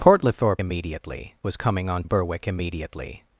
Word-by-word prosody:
Portlethorpe 120 - +7
immediately 85 -4 -6
was - - -1
coming 95 -1 0
on 90 0 -1
Berwick 85 0 0
immediately. 85 -4 -6
90 Hz, 125 wpm, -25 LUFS, 85-100 Hz, -, Portlethorpe